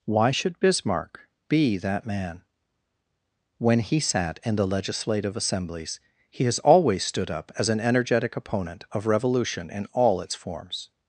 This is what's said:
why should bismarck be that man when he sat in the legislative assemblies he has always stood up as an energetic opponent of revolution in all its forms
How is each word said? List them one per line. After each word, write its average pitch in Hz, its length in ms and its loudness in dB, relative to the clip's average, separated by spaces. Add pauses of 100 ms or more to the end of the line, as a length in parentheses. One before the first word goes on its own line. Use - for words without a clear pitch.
why 110 260 4
should 175 300 -4
bismarck 104 680 0 (200)
be 143 300 2
that 98 280 -4
man 95 360 -6 (1160)
when 117 220 4
he 156 200 0
sat 87 440 -2
in 110 120 0
the 101 120 2
legislative 98 680 -2
assemblies 85 640 -6 (300)
he - 140 -4
has 123 160 0
always 147 440 6
stood - 260 -4
up 78 280 -8
as 104 120 0
an 110 100 0
energetic 120 560 0
opponent 95 560 -6
of 107 160 -2
revolution 110 640 0
in 101 220 -8
all 110 300 2
its - 140 -8
forms - 540 -12 (180)